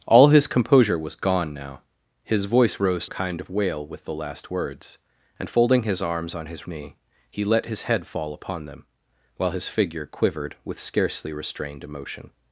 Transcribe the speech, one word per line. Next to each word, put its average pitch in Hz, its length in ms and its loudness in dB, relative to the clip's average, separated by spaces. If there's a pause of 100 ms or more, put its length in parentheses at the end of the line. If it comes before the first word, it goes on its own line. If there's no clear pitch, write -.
All 127 220 10
his 147 180 6
composure 113 500 4
was 80 180 -6
gone 90 380 0
now. 69 280 -10 (420)
His 104 220 -2
voice 117 340 2
rose 92 280 -2
a - 40 -10
kind 90 320 -6
of 90 100 -12
wail 90 340 -2
with 78 200 -14
the 80 100 -8
last 76 360 -8
words, 78 480 -8 (400)
and - 120 -8
folding 120 320 4
his 98 180 -2
arms 85 340 -4
on 80 120 -8
his 80 200 -12
knee, 73 300 -10 (340)
he 104 140 -4
let 104 220 2
his 110 160 -6
head 104 220 0
fall 78 280 -6
upon 80 320 -8
them, 73 200 -14 (520)
while 92 140 0
his 87 180 -4
figure 82 380 -2
quivered 78 580 -2
with 87 160 -8
scarcely - 520 -2
restrained 73 520 -8
emotion. 73 480 -12 (200)